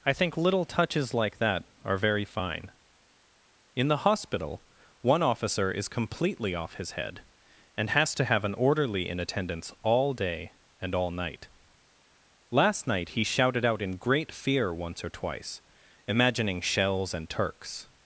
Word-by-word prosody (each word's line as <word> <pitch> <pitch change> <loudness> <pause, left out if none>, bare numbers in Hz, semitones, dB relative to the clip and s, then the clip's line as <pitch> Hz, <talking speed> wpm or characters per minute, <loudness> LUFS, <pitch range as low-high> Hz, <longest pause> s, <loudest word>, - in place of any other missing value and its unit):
I 140 - +4
think 170 -1 +1
little 180 +2 +3
touches 155 -7 0
like 110 -4 0
that - - +1 0.2
are 95 - +1
very 105 +1 +2
fine. 90 -5 -5 1.0
In 130 +1 +2
the 150 0 +4
hospital 200 - 0 0.4
one - - +4
officer 95 -1 +1
is 100 +2 -3
completely 115 - -2
off 85 -2 -6
his - - -7
head, - - -7 0.5
and 105 +1 -1
has 150 +1 +5
to 140 - +1
have 115 -5 +2
an 100 - -1
orderly 125 - +2
in 90 +1 -5
attendance 85 -1 -5
all 125 +5 +3
day 90 -9 -4 0.3
and 95 0 -6
all 90 -1 +1
night. 85 -2 -6 1.0
Last - - +4
night 85 -4 -1
he 110 - +1
shouted 125 +1 +3
out 115 -2 +2
in 95 -2 -4
great 135 - +1
fear 135 -7 0
once 85 0 -7
or - - -5
twice, - - -7 0.5
imagining 115 -4 +3
shells 95 -1 +1
and 80 -2 -7
Turks. - - -5
105 Hz, 155 wpm, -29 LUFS, 90-135 Hz, 1.0 s, has